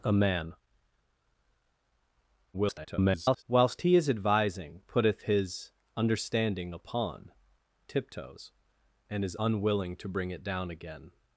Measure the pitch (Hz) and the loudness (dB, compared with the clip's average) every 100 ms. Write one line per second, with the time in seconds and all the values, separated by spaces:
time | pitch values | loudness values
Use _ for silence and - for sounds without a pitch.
0 | 117 101 98 90 82 - _ _ _ _ | 2 4 4 2 -4 -12 _ _ _ _
1 | _ _ _ _ _ _ _ _ _ _ | _ _ _ _ _ _ _ _ _ _
2 | _ _ _ _ _ 95 101 - 76 95 | _ _ _ _ _ 0 0 0 -6 2
3 | 95 90 131 131 - 123 123 - 175 180 | 2 4 0 0 2 4 4 2 4 4
4 | 143 113 101 107 107 92 78 82 _ 123 | 4 0 2 2 2 -4 -12 -16 _ 2
5 | 110 104 - 104 95 - - _ _ - | 2 2 2 2 2 -8 -16 _ _ -2
6 | 113 110 - 117 110 92 90 85 - 120 | 0 0 0 -2 0 -2 -6 -10 -6 -4
7 | 101 67 - _ _ _ _ _ - 139 | -4 -6 -18 _ _ _ _ _ -6 -6
8 | - - 65 - - _ _ _ _ _ | -4 -14 -14 -16 -20 _ _ _ _ _
9 | _ 104 98 87 113 107 104 104 90 90 | _ -4 -4 -2 0 2 0 0 -2 -6
10 | 98 95 90 90 95 92 90 82 80 73 | -6 -4 -4 -6 -6 -6 -6 -8 -12 -14
11 | 71 _ _ | -18 _ _